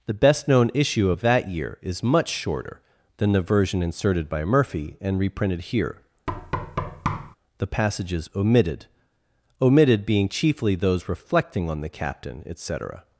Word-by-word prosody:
The 115 - -2
best 145 +6 +4
known 125 -4 +5
issue 115 -9 +2
of 85 -1 -1
that 120 -4 +3
year 80 -5 -6
is 90 -1 -7
much - - +3
shorter - - -5 0.4
than 105 -1 +2
the 95 - +3
version 95 0 +1
inserted 85 -1 -1
by 75 -1 -4
Murphy 95 - 0
and 95 -1 -2
reprinted 95 -2 -2
here, 85 - -3 1.6
the - - -3
passages 90 -6 -3
omitted 110 +4 +2 0.8
omitted 130 -5 +6
being 100 -2 +2
chiefly 135 -5 0
those 90 -1 -1
reflecting 85 -2 -1
on 75 -1 -5
the 75 - -6
captain, - - -9
et - - -11
cetera. - - -8
100 Hz, 145 wpm, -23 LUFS, 90-120 Hz, 1.6 s, omitted